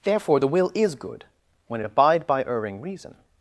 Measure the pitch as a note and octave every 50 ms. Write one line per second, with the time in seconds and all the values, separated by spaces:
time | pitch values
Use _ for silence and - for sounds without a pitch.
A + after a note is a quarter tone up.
0 | _ G3 G#3 G#3+ - - D3+ C#3 C#3 C3+ D3+ F#3 F3+ - - G3+ A3 G3 D3 A#2+
1 | - F2+ - - - _ _ _ _ _ _ _ _ _ A#2+ A2+ G#2+ G#2 - C#3
2 | C#3 D3+ E3 E3 D#3 - C#3 C3+ - - B2 A2+ G#2+ G#2 G2 G2+ B2+ F#3 G3 -
3 | - - - _ _ _ _ _